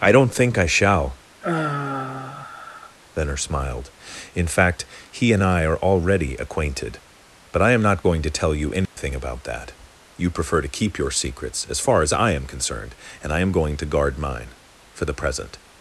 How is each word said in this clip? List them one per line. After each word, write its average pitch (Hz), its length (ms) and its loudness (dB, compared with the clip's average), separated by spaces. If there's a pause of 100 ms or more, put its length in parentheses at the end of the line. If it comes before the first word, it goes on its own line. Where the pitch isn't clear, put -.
"I 98 100 6
don't 123 220 8
think 123 240 2
I 95 80 4
shall," 82 540 2 (2000)
Venner 71 220 -2
smiled. 65 520 -4 (460)
"In 90 120 0
fact, 90 380 2 (240)
he 117 240 4
and 98 100 6
I 90 200 4
are 80 160 2
already 90 560 2
acquainted. 67 640 -6 (500)
But 85 120 2
I 110 80 6
am 120 100 4
not 101 220 2
going 82 240 2
to 76 80 0
tell 80 240 0
you 76 180 -2
anything 76 400 -4
about 62 300 -8
that; 57 300 -10 (420)
you 90 160 0
prefer 82 320 0
to 73 140 -8
keep 107 200 -2
your 67 140 -2
secrets - 540 -6
as 60 140 -6
far 110 220 4
as 76 120 2
I 113 180 2
am 69 160 -2
concerned, 64 480 -8 (260)
and 71 100 -6
I 82 100 0
am 95 100 2
going 78 260 0
to 73 160 -4
guard 71 240 0
mine 64 380 -8 (360)
for - 140 -6
the - 80 -4
present. - 460 -6 (220)